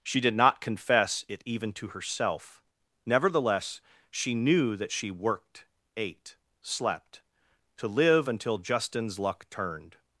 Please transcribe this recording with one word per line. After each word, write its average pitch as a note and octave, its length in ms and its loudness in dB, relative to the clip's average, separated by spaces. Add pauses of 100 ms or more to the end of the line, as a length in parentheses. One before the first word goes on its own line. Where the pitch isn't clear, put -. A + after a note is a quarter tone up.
She - 160 -2
did A#2+ 160 2
not B2 260 6
confess A2 640 2
it G2+ 180 -12
even A2 280 -4
to G#2 160 -10
herself; - 720 -6 (420)
nevertheless B2+ 760 2 (280)
she - 240 -4
knew B2 420 2
that G2 160 -6
she G2+ 200 -6
worked, F#2+ 540 -4 (300)
ate, - 420 -8 (220)
slept, - 640 -6 (560)
to A#2+ 100 -6
live D3+ 400 4
until A2+ 300 -2
Justin's A2 600 -4
luck G2 320 -4
turned. E2 460 -8 (220)